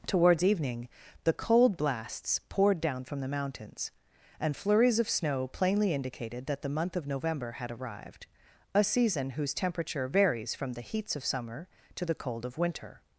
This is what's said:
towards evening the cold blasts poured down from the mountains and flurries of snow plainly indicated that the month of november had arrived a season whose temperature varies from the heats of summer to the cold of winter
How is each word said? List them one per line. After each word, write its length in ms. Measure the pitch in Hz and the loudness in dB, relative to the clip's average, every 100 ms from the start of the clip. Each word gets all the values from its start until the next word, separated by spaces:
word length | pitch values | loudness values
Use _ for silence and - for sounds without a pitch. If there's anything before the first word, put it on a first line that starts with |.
| - | 0
towards 360 | 185 175 170 | 6 6 6
evening 460 | 180 190 143 120 120 - - - | 4 2 0 -4 -10 -16 -20 -2
the 100 | - | -2
cold 460 | 160 - 233 247 175 | 0 4 6 6 4
blasts 640 | 147 117 117 - - - _ | -2 -2 -6 -10 -6 -6 _
poured 300 | - 202 180 | 2 2 4
down 240 | 151 127 | 0 -2
from 160 | 127 139 | -4 -4
the 80 | 135 | -2
mountains 640 | 143 139 - 107 - - _ _ _ _ - | -2 -4 -6 -12 -10 -12 _ _ _ _ -4
and 160 | 156 143 | -2 0
flurries 440 | 202 208 247 220 | 2 6 6 4
of 100 | 226 | 0
snow 380 | - 156 135 131 | 0 0 0 -2
plainly 460 | - 185 202 208 | 0 2 4 2
indicated 520 | 143 131 - 113 120 135 | 0 -2 -6 -8 -6 -4
that 160 | 139 | -4
the 80 | 139 | -2
month 260 | 151 175 180 | -2 -2 -4
of 100 | 143 | -4
november 460 | 139 165 156 120 | -2 -2 -2 -6
had 180 | 120 120 | -6 -8
arrived 560 | 117 123 104 - - - _ _ _ _ | -6 -8 -8 -14 -16 -20 _ _ _ _
a 100 | 202 | 2
season 480 | 202 247 233 165 135 | 2 2 2 0 -4
whose 220 | 127 143 | -2 -4
temperature 540 | - 185 170 160 147 131 | -2 -2 -2 -4 -4 0
varies 460 | 180 196 117 113 | 4 4 2 -6
from 200 | - 131 | -6 -4
the 80 | 123 | -6
heats 340 | 117 113 - 143 | -4 -6 -4 -6
of 100 | - | -4
summer 420 | 131 117 120 180 _ _ - | -4 -6 -10 -12 _ _ -6
to 100 | 165 | -2
the 80 | |
cold 320 | 160 131 117 123 | -2 -2 -4 -6
of 120 | 135 | -2
winter 440 | 170 - 104 123 _ | -2 -2 -12 -16 _